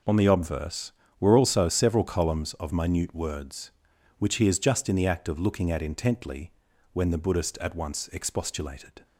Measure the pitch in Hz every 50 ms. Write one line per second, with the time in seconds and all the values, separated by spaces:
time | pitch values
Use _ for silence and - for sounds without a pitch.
0 | _ - 107 107 101 101 98 92 82 - 71 67 73 80 - - - - _ _
1 | _ _ _ _ 92 98 110 131 131 - - 107 90 82 - - 127 117 104 113
2 | 95 - - 92 85 82 80 78 78 - - - 85 73 82 85 82 87 87 85
3 | 87 - - 82 82 78 73 71 71 67 - - - - _ _ _ _ _ _
4 | _ _ _ _ 104 101 - - 113 98 92 - - 139 123 - - - 98 95
5 | 92 92 87 - _ - 76 78 90 104 - - 92 85 82 78 78 76 78 -
6 | - 123 120 - - 71 67 71 78 - _ _ _ _ _ _ _ _ _ 90
7 | 90 87 85 80 80 95 90 85 82 - - - - 87 - 85 80 73 - -
8 | - - - - - - _ 104 - - - - 76 71 67 - - - _ -
9 | - _ _